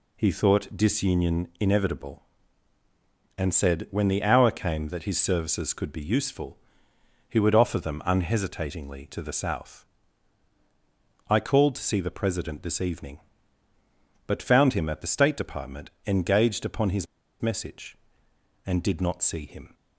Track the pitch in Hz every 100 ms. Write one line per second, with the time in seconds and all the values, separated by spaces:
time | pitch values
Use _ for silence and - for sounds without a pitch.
0 | _ _ 104 - 104 101 - 90 107 -
1 | 98 90 87 85 87 _ 98 101 95 71
2 | 69 - _ _ _ _ _ _ _ _
3 | _ _ _ - 95 - 92 85 - 104
4 | 101 95 104 123 120 - 90 78 78 85
5 | 101 92 - 90 78 - 78 - 78 80
6 | 76 123 - - 69 - _ _ _ _
7 | _ _ _ 117 104 107 117 95 82 73
8 | 87 92 82 110 98 - 78 80 71 69
9 | 69 - 76 - 87 71 - - _ _
10 | _ _ _ _ _ _ _ _ _ _
11 | _ _ _ 107 - 139 147 131 - 104
12 | 85 - 98 90 80 76 87 - 92 80
13 | 71 71 _ _ _ _ _ _ _ _
14 | _ _ - 104 - 127 143 104 78 76
15 | - - 143 147 87 76 67 69 73 _
16 | - 98 87 101 117 104 101 - 104 98
17 | 85 _ _ _ 113 107 - - - -
18 | _ _ _ _ _ _ - 90 98 80
19 | 90 - - 82 73 - 65 _ _